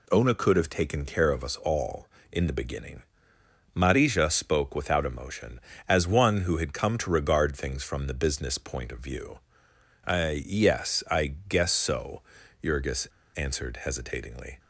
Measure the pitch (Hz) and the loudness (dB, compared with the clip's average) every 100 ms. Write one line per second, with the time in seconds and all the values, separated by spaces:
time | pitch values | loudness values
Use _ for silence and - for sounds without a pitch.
0 | _ 98 127 110 - 90 80 - 76 76 | _ 4 4 4 4 4 2 -2 -2 -2
1 | 71 - 78 65 64 - 78 76 62 - | -4 2 2 2 -4 -6 -2 0 -2 -8
2 | - - _ - 85 67 57 57 - 67 | -16 -20 _ -2 0 -2 -6 -8 -10 -16
3 | _ _ _ _ _ _ _ 90 90 131 | _ _ _ _ _ _ _ 2 4 6
4 | 147 101 78 - - 78 67 73 - 73 | 4 4 2 0 0 0 0 -4 0 0
5 | 71 60 64 - 57 60 - - - 95 | 0 -6 -10 -12 -12 -16 -18 -18 2 2
6 | 87 113 120 104 92 78 78 - 107 117 | 4 4 6 4 0 0 -2 -2 -2 0
7 | - 82 73 76 73 69 69 65 - 71 | 0 2 4 4 4 0 -6 -6 -4 -4
8 | 69 65 78 71 67 - - 67 60 58 | -4 0 0 0 -4 -6 -6 -8 -8 -10
9 | 65 65 - - _ _ _ _ _ _ | -8 -8 -10 -16 _ _ _ _ _ _
10 | - 90 80 73 - 101 101 - - - | -2 0 0 -2 -2 4 4 4 -2 -6
11 | - 82 73 71 - 90 87 - - 64 | -2 0 0 -4 0 2 2 0 0 -2
12 | 60 - _ - - _ 80 71 67 65 | -4 -14 _ -20 -20 _ -2 -2 -2 -4
13 | - _ _ - 71 - 67 - 71 67 | -8 _ _ -6 -4 -4 -8 -8 -6 -6
14 | - 64 57 60 - - | -6 -8 -8 -12 -14 -16